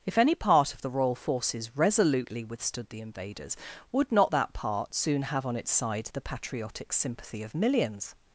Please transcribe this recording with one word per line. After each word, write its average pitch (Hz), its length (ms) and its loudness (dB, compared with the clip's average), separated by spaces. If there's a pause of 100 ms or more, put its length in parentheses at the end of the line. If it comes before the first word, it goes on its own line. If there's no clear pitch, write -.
If - 120 0
any 254 160 6
part 170 400 4
of - 80 -14
the 131 100 -4
royal 127 240 2
forces 120 600 -4
resolutely 143 680 2
withstood 113 460 -8
the 110 100 -10
invaders, 101 560 -10 (340)
would 269 220 2
not 208 200 6
that 143 240 0
part 104 400 -4
soon 143 300 0
have 135 220 -2
on 120 100 -2
its - 160 -4
side 113 400 -2
the 143 80 -6
patriotic - 760 -8
sympathy - 500 -4
of 107 120 -10
millions? 160 640 0 (180)